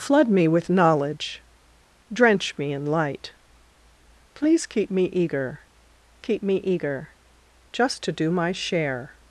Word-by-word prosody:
Flood 285 -2 +5
me 185 -5 +5
with 165 +1 +2
knowledge, 155 -5 +2 0.7
drench 215 -3 +4
me 145 -1 -4
in 140 +1 -6
light. 150 -2 -2 1.0
Please 320 +3 +2
keep 205 -5 -3
me 185 -2 +1
eager 150 -6 -2 0.6
keep 215 -5 -3
me 195 -2 0
eager 155 -6 -3 0.6
just 245 +2 -1
to 185 - -2
do 160 -1 -2
my 175 -1 0
share. 160 -9 -3
175 Hz, 130 wpm, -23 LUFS, 150-195 Hz, 1.0 s, Flood